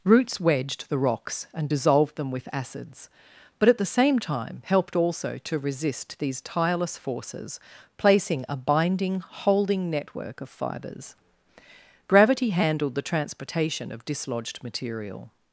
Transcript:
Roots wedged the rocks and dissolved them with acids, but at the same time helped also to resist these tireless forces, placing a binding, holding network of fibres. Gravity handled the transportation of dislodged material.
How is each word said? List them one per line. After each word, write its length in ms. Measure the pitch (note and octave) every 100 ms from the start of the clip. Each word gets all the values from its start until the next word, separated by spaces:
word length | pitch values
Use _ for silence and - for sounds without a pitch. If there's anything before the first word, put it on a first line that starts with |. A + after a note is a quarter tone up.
Roots 360 | F3+ A#3 A#3+ -
wedged 500 | E3 C#3 C#3 - -
the 80 | C#3+
rocks 500 | C3 A2+ - - -
and 160 | - D3
dissolved 480 | D3 D#3 C#3+ D3+
them 160 | - C3+
with 160 | B2+ -
acids, 560 | C#3 A#2+ - A#2+ - - _ - - - _
but 80 | G#3+
at 100 | A#3
the 80 |
same 340 | G3 - C#4 C4
time 420 | - C3+ A2+ B2
helped 300 | - F#3+ F3+
also 420 | F3 E3+ E3 B2+ B2
to 200 | - D#3
resist 600 | C#3+ C3+ D#3 - - -
these 220 | C#3+ B2+
tireless 560 | - E3+ E3 F3 F3 -
forces, 640 | - B2 - - - - - - - -
placing 480 | G#3 D3 - D3 B2+
a 80 |
binding, 640 | C3+ C3 D3+ E3+ F#3 F#3 F#3+
holding 720 | - - - G3+ G3 G3 F3
network 480 | D3+ - - G#2+ -
of 100 | C3+
fibres. 680 | - B2+ C3+ C3+ - C#3 - _ _ _ - - - - _ -
Gravity 440 | G3 A3 C4 A#3+
handled 440 | F3 D#3+ D#3 C#3+
the 60 | B2+
transportation 920 | - E3 D3 - C#3 E3 D#3 - A#2
of 140 | A2+
dislodged 580 | C3 C#3+ - A#2 A2+ -
material. 680 | B2 - A#2+ A2+ G#2 A2 A#2 _ _